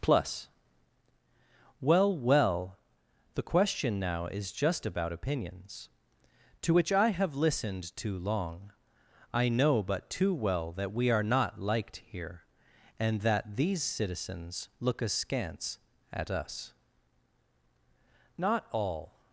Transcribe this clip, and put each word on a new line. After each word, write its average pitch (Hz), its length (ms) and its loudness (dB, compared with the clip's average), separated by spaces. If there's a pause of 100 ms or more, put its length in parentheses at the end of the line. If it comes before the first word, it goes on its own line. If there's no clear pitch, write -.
'Plus - 480 2 (1300)
Well, 180 380 4
well! 110 640 2 (560)
the - 80 -2
question 147 560 0
now 87 260 -2
is 98 260 -6
just 160 360 -2
about 85 260 -4
opinions, 92 760 -8 (760)
to 165 100 2
which 170 220 4
I 208 160 6
have 175 260 0
listened 107 640 0
too 101 200 -4
long. 92 560 -4 (600)
I 123 160 2
know 120 340 4
but 95 260 -4
too 190 240 0
well 92 400 0
that 98 200 -4
we 123 180 2
are 107 140 4
not 110 360 0
liked 107 360 -2
here, 85 480 -10 (520)
and 110 260 0
that 107 340 0
these 170 260 0
citizens 87 880 -6 (100)
look 123 220 -2
askance - 760 -4 (340)
at - 180 -6
us. - 440 -6 (1600)
'Not 202 340 0
all!"" 90 480 -4 (140)